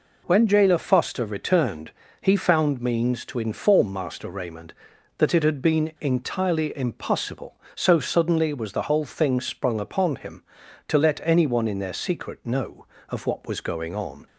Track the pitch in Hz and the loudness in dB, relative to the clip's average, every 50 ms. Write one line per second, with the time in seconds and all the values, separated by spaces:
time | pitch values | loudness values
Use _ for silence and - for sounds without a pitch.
0 | _ _ _ _ _ - 170 220 233 190 202 208 202 190 180 - - - 196 175 | _ _ _ _ _ 2 4 4 4 4 4 4 6 4 4 2 2 2 2 2
1 | 151 - - - 120 104 107 95 - - 185 175 147 110 82 78 80 - _ _ | 2 0 -4 -4 -4 -4 -4 -6 0 2 2 4 4 2 -2 -6 -10 -14 _ _
2 | _ _ _ _ - 190 202 196 - - 165 156 156 147 139 123 120 123 120 113 | _ _ _ _ 0 0 2 2 4 4 4 4 4 0 0 0 -2 -2 0 0
3 | 117 123 123 113 - - - 123 110 113 104 - - 208 202 180 123 98 98 95 | 0 0 -2 -2 -6 -6 -6 -4 -2 -2 -4 0 2 4 4 4 4 2 -2 -6
4 | 92 82 - - - 95 87 98 90 85 82 82 85 80 - _ - - _ _ | -6 -8 -8 -10 -12 -10 -8 -8 -10 -10 -10 -14 -16 -18 -20 _ -20 -20 _ _
5 | _ _ _ - 160 139 - 165 147 156 156 135 131 165 160 160 156 156 _ _ | _ _ _ 0 0 2 2 2 2 2 0 2 0 0 2 2 -2 -2 _ _
6 | - 139 127 123 127 - - 185 190 185 170 156 156 151 - 143 127 120 - _ | -2 -2 -2 -2 -2 -6 -4 -2 0 0 0 0 -2 -4 -4 -4 -4 -4 -4 _
7 | - - 208 - - - - - 71 71 _ _ _ - - - - - 175 156 | -2 0 0 0 0 -8 -10 -12 -12 -16 _ _ _ -20 -12 0 4 4 4 4
8 | - - - 175 165 156 170 160 160 156 147 123 113 101 - 104 101 - 151 156 | 2 0 2 2 2 4 2 2 0 -2 -2 -4 -6 -4 -4 -4 0 0 0 0
9 | 151 - - - 160 139 127 123 - - - _ - 127 113 107 104 - - - | 0 -6 -2 0 0 2 2 0 -2 -6 -6 _ -2 -2 0 -2 -4 -4 0 0
10 | 190 165 135 - - - - - _ _ _ - - - - - _ - - 147 | 0 0 0 -4 -8 -14 -14 -14 _ _ _ -20 -20 -20 -20 -20 _ 0 2 4
11 | 147 160 143 - - 165 165 175 165 135 120 117 113 110 101 98 98 92 87 - | 4 4 2 0 0 2 4 4 4 4 2 0 0 0 -2 -2 -4 -4 -6 -6
12 | - - 175 - - - - _ _ 117 120 135 107 73 - - - _ _ - | -4 -4 -4 -4 -6 -10 -10 _ _ -2 -2 -2 -2 -4 -8 -16 -20 _ _ -20
13 | - - - 110 - 123 110 - - - 104 - _ - 87 82 82 82 92 104 | -10 -8 -8 -4 -2 -4 -4 -4 -6 -8 -8 -6 _ -6 -4 -4 -4 -4 -4 -4
14 | 98 76 69 73 - _ _ | -6 -6 -10 -12 -18 _ _